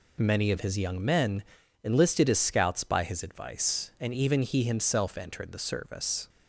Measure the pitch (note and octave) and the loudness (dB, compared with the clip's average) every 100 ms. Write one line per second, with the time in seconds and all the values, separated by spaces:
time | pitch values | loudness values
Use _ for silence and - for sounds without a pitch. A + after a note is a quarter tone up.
0 | _ - G#2+ G#2+ G#2 F#2+ G2 F#2+ F#2 F2+ | _ 0 2 4 2 0 0 -2 -2 -2
1 | G#2 E3+ A#2 G2 - - _ _ A2+ B2 | 0 2 0 -2 -8 -20 _ _ 0 4
2 | F3 - C3 G#2+ - A2+ F2+ - - F#2 | 4 6 4 4 2 2 0 0 -2 -2
3 | F2 F2+ - - - - - - - _ | -2 -6 -8 -12 -14 -4 -4 -2 -8 _
4 | A#2+ B2+ C3+ C#3+ B2+ C3+ A#2+ A2+ - A2+ | -6 0 2 2 2 2 2 0 2 0
5 | F#2+ - F#2 - F2 E2+ - - - - | 0 -4 -12 -10 -12 -8 -6 -6 -8 -8
6 | - - - _ | -6 -6 -8 _